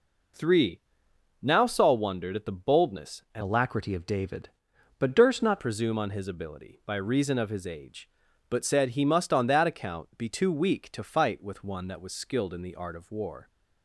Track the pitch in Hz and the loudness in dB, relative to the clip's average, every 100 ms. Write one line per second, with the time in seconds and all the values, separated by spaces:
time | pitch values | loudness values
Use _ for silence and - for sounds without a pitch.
0 | _ _ _ - 156 180 107 82 _ _ | _ _ _ -4 4 6 4 -2 _ _
1 | _ _ _ _ 120 175 240 - 180 120 | _ _ _ _ 2 4 4 4 6 6
2 | 104 92 87 104 - 92 113 147 175 90 | 0 -4 -4 -6 -6 -4 4 4 4 -2
3 | 73 - _ - 98 113 127 113 104 92 | -12 -18 _ -8 -2 0 0 -4 -4 -6
4 | 90 101 92 - - _ _ _ _ _ | -2 -4 -2 -8 -12 _ _ _ _ _
5 | 135 135 247 240 220 202 120 107 117 110 | 2 6 6 6 0 0 -2 -2 0 0
6 | 104 101 95 85 80 76 - - - 101 | -2 -4 -6 -8 -10 -12 -18 -16 -6 -4
7 | 98 135 139 127 107 104 90 78 67 - | 0 0 2 0 -2 -4 -6 -10 -12 -18
8 | - _ _ _ _ 135 - 143 131 120 | -20 _ _ _ _ -4 2 2 2 2
9 | 143 165 - 143 120 143 170 - 101 85 | 2 2 2 0 4 4 2 -2 -8 -8
10 | - - 113 - 190 151 190 143 - - | -12 -10 -8 -2 -2 0 0 0 -4 -14
11 | - 156 139 98 101 95 98 92 92 87 | -4 0 0 -2 -10 -12 -8 -8 -8 -10
12 | 92 - - 127 95 87 90 82 87 85 | -12 -12 -4 -4 -2 -6 -10 -10 -10 -10
13 | 87 107 98 67 - _ _ _ | -10 -8 -8 -8 -20 _ _ _